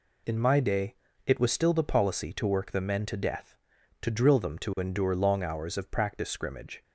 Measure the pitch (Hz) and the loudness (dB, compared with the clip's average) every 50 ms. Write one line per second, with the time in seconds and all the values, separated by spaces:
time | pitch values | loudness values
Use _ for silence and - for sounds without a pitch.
0 | _ _ _ _ _ - 110 113 117 127 139 147 131 104 98 98 98 98 - _ | _ _ _ _ _ -4 -2 2 2 4 4 4 4 2 2 0 0 -4 -8 _
1 | _ _ _ _ _ - 131 - 123 120 - - 165 170 165 160 147 - - 120 | _ _ _ _ _ 0 2 2 2 0 2 2 2 2 2 2 0 2 2 2
2 | 101 98 87 - - 76 - - 120 101 98 98 95 - - 95 92 98 98 101 | 2 2 0 -4 -8 -8 -6 -2 -2 0 0 0 -2 -2 -4 -2 -2 0 -2 -2
3 | 107 - 113 101 98 85 64 - - _ _ _ _ _ _ _ _ _ _ _ | -2 -4 -4 -2 -2 -4 -4 -4 -10 _ _ _ _ _ _ _ _ _ _ _
4 | - 120 113 107 120 143 143 120 104 85 73 82 - 107 98 - 92 92 92 101 | -4 -4 0 4 6 6 6 6 2 -2 -6 -4 -4 -4 -2 -2 -2 -2 0 0
5 | 95 92 92 90 95 101 98 98 92 82 80 78 78 85 - 98 90 _ - - | 0 0 2 2 2 2 2 2 -2 -4 -4 -4 -6 -4 -6 -6 -6 _ -2 -2
6 | 107 104 - - 90 - - - - 73 67 60 58 - - - _ _ | -2 -2 -2 -6 -8 -8 -6 -6 -6 -6 -6 -8 -12 -14 -16 -18 _ _